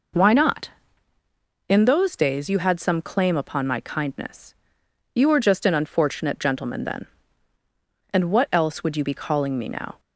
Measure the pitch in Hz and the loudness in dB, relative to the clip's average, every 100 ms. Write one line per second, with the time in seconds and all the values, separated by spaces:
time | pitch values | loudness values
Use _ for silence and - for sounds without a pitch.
0 | _ 170 196 247 311 - - _ _ _ | _ 2 4 6 2 -2 -14 _ _ _
1 | _ _ _ _ _ _ _ 202 220 311 | _ _ _ _ _ _ _ 4 6 4
2 | 381 - 143 139 143 196 180 175 - 165 | 0 0 -2 -2 -2 0 0 0 0 -2
3 | - - 185 165 - 143 135 123 - - | -2 0 0 0 -2 -4 -2 -4 -4 -4
4 | 147 - - - - _ _ _ _ _ | -4 -6 -12 -14 -20 _ _ _ _ _
5 | _ - 294 302 220 190 196 160 151 - | _ 0 2 4 2 2 2 0 -2 0
6 | 147 - 147 147 143 131 127 - 131 - | -2 -2 -6 -2 -4 -4 -6 -6 -6 -8
7 | - _ _ _ _ _ _ _ _ _ | -12 _ _ _ _ _ _ _ _ _
8 | _ 185 175 208 277 175 156 - 165 151 | _ -2 2 0 2 0 0 -2 -4 -2
9 | 143 139 - 147 139 131 110 - - - | -4 -6 -2 0 0 -2 -4 -8 -10 -14
10 | _ | _